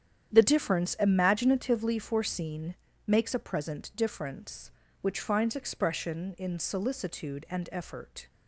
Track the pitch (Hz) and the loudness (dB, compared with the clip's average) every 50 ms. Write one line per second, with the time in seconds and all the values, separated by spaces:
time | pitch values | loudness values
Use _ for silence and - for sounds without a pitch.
0 | _ _ _ _ _ _ 214 220 214 - 294 302 - - 190 175 180 - - - | _ _ _ _ _ _ 8 8 8 8 4 2 4 2 0 0 0 -2 0 0
1 | 202 202 190 185 180 185 214 214 240 254 269 254 - - 240 214 220 226 226 220 | 2 4 4 6 6 4 4 4 4 4 4 4 2 0 0 2 2 -2 -2 -2
2 | - - 226 220 214 - - - 165 156 151 156 160 165 180 _ _ _ _ _ | -4 -2 -2 -2 -2 -2 -4 -4 -6 -6 -6 -6 -6 -8 -8 _ _ _ _ _
3 | _ - 214 226 226 - - 240 - - - 156 - 214 202 208 - - - - | _ 2 2 2 4 2 -4 -4 -4 -2 -4 -4 -2 -4 -6 -6 -8 -12 -2 0
4 | 226 214 - - 151 135 135 - 208 - - - - - - _ _ _ _ _ | 0 0 0 -6 -8 -8 -6 -10 -12 -14 -14 -14 -16 -18 -20 _ _ _ _ _
5 | - 196 190 - - - 208 214 226 226 - 277 - - - _ - 165 165 - | -4 -4 -2 -2 -2 0 2 2 2 0 -2 -4 -8 -8 -2 _ 0 0 0 -2
6 | - 170 160 160 175 196 185 - 185 180 175 175 - - - 185 196 254 262 - | -4 -4 -4 -4 -6 -8 -8 -6 -4 -4 -4 -4 -4 -4 -4 -2 -2 -2 -2 -2
7 | - 170 - - - 143 139 143 - - 180 180 170 - - 180 - - - 123 | -6 -6 -6 -6 -6 -6 -6 -8 -6 -6 -6 -6 -4 -4 -6 -8 -6 -6 -10 -12
8 | 123 - _ - - - _ _ _ | -12 -12 _ -18 -18 -18 _ _ _